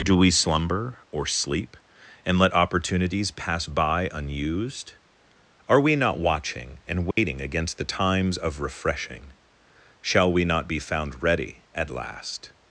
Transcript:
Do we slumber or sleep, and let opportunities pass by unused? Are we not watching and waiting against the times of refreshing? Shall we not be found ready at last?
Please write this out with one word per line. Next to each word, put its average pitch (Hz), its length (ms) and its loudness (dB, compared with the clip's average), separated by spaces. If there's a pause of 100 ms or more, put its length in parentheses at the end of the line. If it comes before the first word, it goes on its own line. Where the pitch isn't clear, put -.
Do 95 140 6
we 92 140 8
slumber 87 640 0 (140)
or 73 160 -4
sleep, - 500 -4 (480)
and 92 140 2
let 92 160 6
opportunities 90 760 0
pass - 380 -6
by 80 440 0
unused? 78 840 -6 (760)
Are 123 100 8
we 151 160 4
not 127 220 2
watching 73 720 -2
and 85 180 0
waiting 85 340 -2
against 78 380 -4
the - 80 -6
times 95 500 0
of 73 260 -4
refreshing? 67 720 -6 (680)
Shall 92 300 4
we 87 120 4
not 82 240 0
be 80 120 -4
found 73 420 -4
ready 80 440 0 (100)
at 80 160 -4
last? 58 600 -10 (180)